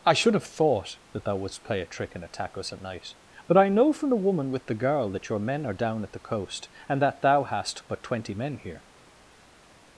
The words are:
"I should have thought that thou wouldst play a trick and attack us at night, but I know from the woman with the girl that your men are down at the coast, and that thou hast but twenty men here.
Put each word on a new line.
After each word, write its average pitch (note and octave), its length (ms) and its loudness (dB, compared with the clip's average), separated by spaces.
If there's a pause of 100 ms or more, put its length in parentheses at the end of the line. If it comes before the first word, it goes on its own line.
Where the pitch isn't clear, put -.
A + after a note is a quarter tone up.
"I E3+ 100 6
should A3+ 200 4
have F3 140 0
thought C3 500 0 (160)
that G#2+ 120 -8
thou G2+ 120 0
wouldst F#2+ 260 -8
play G2+ 160 -2
a F2 60 -4
trick - 300 -10
and F2 100 -10
attack - 320 -8
us F#2+ 160 -8
at F#2+ 80 -14
night, F#2 320 -12 (340)
but E3+ 80 4
I G3 140 8
know A#3+ 240 6
from D4+ 160 -2
the B3+ 60 4
woman F#3 340 0
with B2+ 160 -4
the - 80 -4
girl B2 380 0
that - 180 -6
your A2 100 0
men C3 240 -2
are G#2+ 120 -4
down A2 280 -2
at G2 80 -10
the G2+ 80 -12
coast, - 500 -6 (200)
and C#3 140 0
that C#3 180 0
thou C#3+ 220 4
hast G#2 440 -6
but - 140 -8
twenty A2+ 320 -4
men B2 240 -6
here. D#2+ 300 -14 (1120)